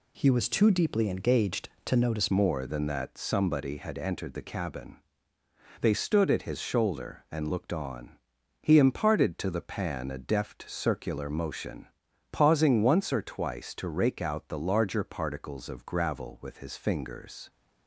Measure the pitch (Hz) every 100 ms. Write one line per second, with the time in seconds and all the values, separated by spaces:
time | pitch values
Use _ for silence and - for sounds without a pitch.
0 | _ - 139 123 - - 214 180 165 113
1 | 107 92 110 127 101 - - _ - 123
2 | 120 107 - 98 98 69 65 76 73 71
3 | 65 - - 104 95 73 69 73 82 71
4 | 85 87 76 67 - 98 87 71 58 -
5 | _ _ _ _ _ _ - - 113 104
6 | - 208 170 107 - 73 - 123 110 69
7 | 57 - _ 78 76 87 - 82 69 62
8 | 62 - _ _ _ _ - 151 135 -
9 | 214 208 113 82 95 85 - - 90 67
10 | 65 67 62 104 104 - - - - 101
11 | - 80 73 78 82 - 65 58 - _
12 | _ _ _ - 151 156 151 117 110 175
13 | - 120 - - 80 62 - - 90 80
14 | 120 - 82 76 _ 76 85 104 107 110
15 | 95 - 78 71 - 69 69 65 - 87
16 | 82 67 60 57 65 - 69 - - 82
17 | 62 57 50 - - _ _ _